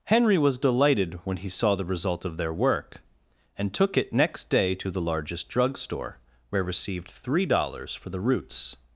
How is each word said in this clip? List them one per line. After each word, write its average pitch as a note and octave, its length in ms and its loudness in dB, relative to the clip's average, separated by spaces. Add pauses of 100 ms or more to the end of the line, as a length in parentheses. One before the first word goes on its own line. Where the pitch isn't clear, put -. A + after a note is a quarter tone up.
Henry G#3 320 4
was C#3+ 200 4
delighted B2 640 2
when F#2+ 140 -2
he F#2 120 -6
saw G2+ 260 2
the F#2+ 100 -4
result F2+ 400 -2
of E2 120 -4
their E2 160 -2
work, G2 480 -2 (560)
and G2+ 160 -2
took G3 240 2
it A#2 140 0
next C#3+ 380 -2
day F#2+ 260 2
to F#2 160 -6
the F2+ 100 -2
largest E2 460 -4
drug B2+ 300 0
store, - 420 -8 (300)
where G2 140 0
received F2+ 460 -4
three E3 360 -2
dollars C#2+ 500 0
for - 140 -12
the F#2 100 -4
roots. - 560 -2 (200)